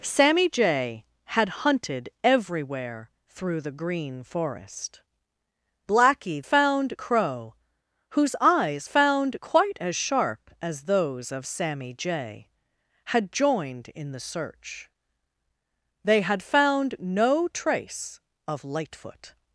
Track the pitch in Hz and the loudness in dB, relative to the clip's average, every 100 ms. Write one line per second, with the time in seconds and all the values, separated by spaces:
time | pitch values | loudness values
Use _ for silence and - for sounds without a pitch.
0 | - - 285 330 359 - 202 143 123 113 | -2 4 4 6 2 2 2 2 -2 -8
1 | _ _ - - 208 - 294 277 - 131 | _ _ -2 0 0 0 0 0 -2 -8
2 | 120 _ 247 262 185 170 139 135 123 113 | -8 _ 4 4 0 -6 -6 -6 -8 -10
3 | 113 _ _ - 185 165 147 143 170 175 | -14 _ _ -8 -4 -4 -4 -6 -4 -4
4 | 147 127 123 175 160 104 98 - - - | -6 -10 -8 -4 -4 -6 -12 -12 -12 -14
5 | _ _ _ _ _ _ _ _ - 226 | _ _ _ _ _ _ _ _ 0 6
6 | 254 277 190 147 - 285 285 277 269 - | 6 4 -6 -8 2 4 4 2 -2 -6
7 | - 233 170 123 113 _ _ _ _ _ | 0 0 0 -4 -12 _ _ _ _ _
8 | _ - 294 - 294 349 165 143 - 294 | _ 0 0 4 4 4 2 -2 2 4
9 | 285 277 277 - - 320 403 - 180 165 | 4 4 0 -4 2 4 4 0 -4 -4
10 | - 269 151 110 - - 170 147 147 196 | 0 0 0 -2 -12 -10 -8 -8 0 2
11 | 156 127 120 135 127 - 165 143 127 123 | 2 -4 -8 -8 -8 -4 -4 -4 -8 -8
12 | 185 165 117 107 - _ _ _ _ _ | -4 -4 -6 -12 -20 _ _ _ _ _
13 | - 233 190 - 285 240 139 123 117 - | -2 0 0 0 2 2 -2 -8 -14 -12
14 | 143 131 - 170 143 - - - - _ | -10 -10 -8 -8 -8 -10 -18 -18 -20 _
15 | _ _ _ _ _ _ _ _ _ _ | _ _ _ _ _ _ _ _ _ _
16 | 196 214 180 202 - 294 285 277 269 - | 2 4 4 -2 2 4 4 2 -2 -4
17 | 185 185 240 302 349 - 320 156 - - | -4 0 2 2 0 -4 -2 -2 -4 -14
18 | - - _ _ - 147 139 151 151 - | -14 -16 _ _ -10 -8 -6 -8 -8 -14
19 | - - - _ _ | -18 -18 -20 _ _